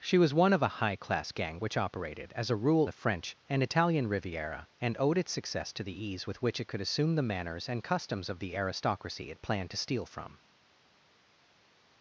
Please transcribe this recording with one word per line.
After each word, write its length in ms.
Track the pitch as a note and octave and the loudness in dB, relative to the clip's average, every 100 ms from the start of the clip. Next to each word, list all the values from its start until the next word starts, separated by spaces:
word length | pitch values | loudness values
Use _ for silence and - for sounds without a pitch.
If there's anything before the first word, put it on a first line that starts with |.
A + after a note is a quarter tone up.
She 140 | - F#3 | 6 6
was 160 | E3 | 8
one 180 | D3+ F#3+ | 8 6
of 120 | F#3 | 6
a 160 | B2 - | 4 2
high 140 | A2 | 0
class 360 | F#2+ - F#2 - | 0 0 -2 0
gang 280 | - E2+ E2 | -4 -4 -2
which 180 | G#2+ C3 | -2 0
operated 560 | G2 F#2+ F2 - - | 0 -2 -6 -8 -10
as 140 | - A2+ | -6 -2
a 60 | |
rule 320 | G#2+ B2+ D#3+ | 2 4 4
the 60 | C3 | 4
French 460 | - A#2 F2+ - - _ | 2 0 0 -4 -14 _
and 140 | C3+ | 0
Italian 460 | C3 D#3+ E3+ D#3+ A#2 | 2 2 4 2 2
Riviera, 600 | G2+ F#2 E2 D#2 - E2 _ | 0 -2 -4 -6 -8 -12 _
and 160 | A#2+ A2+ | -4 2
owed 200 | C#3 E3+ | 2 2
its 120 | F3 | -2
success 400 | - - - D2+ | -6 -4 -6 -6
to 100 | - | -6
the 200 | G2+ F2+ | -8 -6
ease 240 | G#2+ F2+ | -6 -6
with 160 | - - | -6 0
which 200 | B2 - | 0 0
it 80 | A#2 | -6
could 120 | G#2 | -4
assume 360 | G2 - D#3 D#3+ | -4 0 2 2
the 120 | B2 | 0
manners 380 | F#2 F2 E2+ - | -2 -4 -6 -4
and 160 | A#2+ | -6
customs 460 | - F3+ - G#2 F#2 | -2 -4 -2 -6 -4
of 100 | F2+ | -6
the 160 | F#2+ | -4
aristocracy 760 | F2+ F#2+ - B2 G2 F#2 - - | -2 -2 0 -2 -2 -6 -8 -10
it 120 | D#2+ | -10
planned 300 | - G#2 F2+ | -4 -4 -2
to 60 | G2+ | -6
steal 280 | - B2 | -4 -4
from. 340 | E2+ - D#2+ D2 _ _ _ _ _ _ _ _ _ _ _ _ _ _ _ _ | -4 -10 -12 -16 _ _ _ _ _ _ _ _ _ _ _ _ _ _ _ _